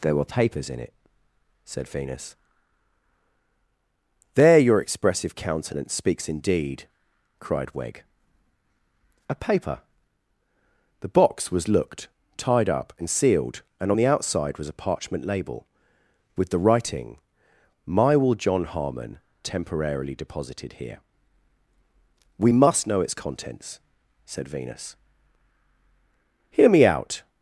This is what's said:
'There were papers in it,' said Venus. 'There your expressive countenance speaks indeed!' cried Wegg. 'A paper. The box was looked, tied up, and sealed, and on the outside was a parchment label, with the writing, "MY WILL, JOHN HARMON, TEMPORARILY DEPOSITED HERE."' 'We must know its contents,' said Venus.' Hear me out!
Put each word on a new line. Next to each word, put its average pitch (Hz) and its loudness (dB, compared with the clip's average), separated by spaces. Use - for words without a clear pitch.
'There 76 0
were 73 0
papers 113 -2
in 62 -10
it,' 58 -14
said - -10
Venus. 67 -10
'There 156 8
your 117 6
expressive - -2
countenance 78 -6
speaks - -2
indeed!' 76 -4
cried 69 -6
Wegg. 58 -10
'A - -2
paper. - -4
The - -10
box - 4
was 87 -2
looked, - 0
tied 120 0
up, 69 -4
and 85 -8
sealed, 76 0
and 95 -2
on 104 2
the 113 2
outside 80 -2
was 73 -10
a - -16
parchment - -6
label, 90 -6
with 92 -2
the 90 0
writing, 85 0
"MY 120 2
WILL, 127 4
JOHN 92 -2
HARMON, 67 -8
TEMPORARILY 76 -6
DEPOSITED 67 -12
HERE."' 60 -14
'We 117 4
must 131 4
know 101 0
its - -4
contents,' - -12
said 65 -10
Venus.' 64 -12
Hear 262 6
me 160 8
out! 73 -2